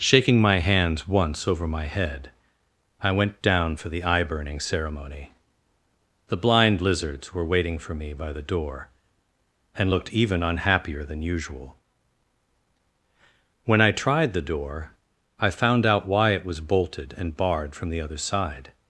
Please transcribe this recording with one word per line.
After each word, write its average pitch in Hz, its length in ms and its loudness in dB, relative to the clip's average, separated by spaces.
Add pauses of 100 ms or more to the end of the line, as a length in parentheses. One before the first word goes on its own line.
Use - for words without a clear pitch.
Shaking 127 380 6
my 101 200 4
hands 87 460 2
once 90 400 0
over 85 200 -2
my 80 180 -4
head, 73 460 -6 (720)
I 98 80 2
went 101 320 0
down 85 320 2
for 85 140 -12
the 85 140 -6
eye 87 200 2
burning 73 360 -6
ceremony. 73 760 -8 (920)
The 110 80 -2
blind 110 440 4
lizards 80 540 -2
were 87 100 -4
waiting 85 360 0
for 80 160 -8
me 76 160 -8
by 76 200 -8
the 73 140 -10
door 76 440 -6 (880)
and 98 140 0
looked 92 240 0
even 107 300 2
unhappier 85 600 0
than 76 200 -8
usual. 76 540 -6 (1900)
When 110 160 4
I 107 100 8
tried 139 440 0
the 87 80 0
door, 73 500 -8 (480)
I 107 80 4
found 120 380 2
out 101 200 4
why 104 260 4
it 87 120 0
was 82 160 -6
bolted 80 560 -2
and 85 180 -6
barred 78 400 -2
from - 140 -8
the 82 140 -4
other 76 160 -10
side. 80 540 -6 (180)